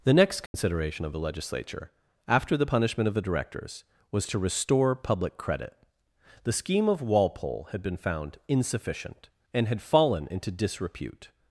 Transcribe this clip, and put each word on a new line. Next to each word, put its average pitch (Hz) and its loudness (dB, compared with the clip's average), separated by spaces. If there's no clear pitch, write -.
The 131 6
next 190 6
consideration 82 -2
of 76 -6
the 78 -6
legislature, - -6
after 123 2
the 143 2
punishment 113 2
of 101 -2
the 104 0
directors, - -4
was 104 0
to - -4
restore 131 2
public 90 -2
credit. 67 -4
The 113 -2
scheme 202 0
of 196 0
Walpole 98 0
had 98 -6
been 90 -4
found 78 -6
insufficient, - -2
and 117 2
had 113 -2
fallen 131 4
into 92 -6
disrepute. 90 -6